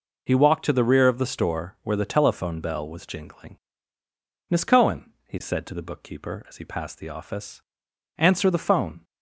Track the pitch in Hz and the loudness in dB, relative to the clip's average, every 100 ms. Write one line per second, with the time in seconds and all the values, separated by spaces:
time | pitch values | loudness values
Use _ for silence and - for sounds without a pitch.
0 | _ _ - 131 147 151 - 127 120 131 | _ _ 0 4 4 4 0 2 4 6
1 | 127 123 127 - 92 80 87 _ 107 104 | 4 4 -4 0 -2 0 -6 _ -4 -2
2 | 104 151 139 - 90 82 82 78 76 85 | 0 2 2 0 -6 -4 -6 -6 -8 -12
3 | - 80 73 - - 98 _ _ _ _ | -12 -12 -12 -16 -20 -20 _ _ _ _
4 | _ _ _ _ _ 170 - 254 160 82 | _ _ _ _ _ -4 4 4 4 0
5 | - _ _ 90 - 82 - 87 82 76 | -10 _ _ -10 -4 -4 -4 -8 -8 -12
6 | - 80 90 95 - - - 92 78 - | -12 -12 -10 -10 -12 -16 -10 -8 -10 -12
7 | 80 76 - 101 - - _ _ _ _ | -12 -12 -8 -10 -10 -20 _ _ _ _
8 | _ - 165 185 190 170 - 180 90 80 | _ 0 2 4 0 0 0 0 0 -8
9 | _ _ | _ _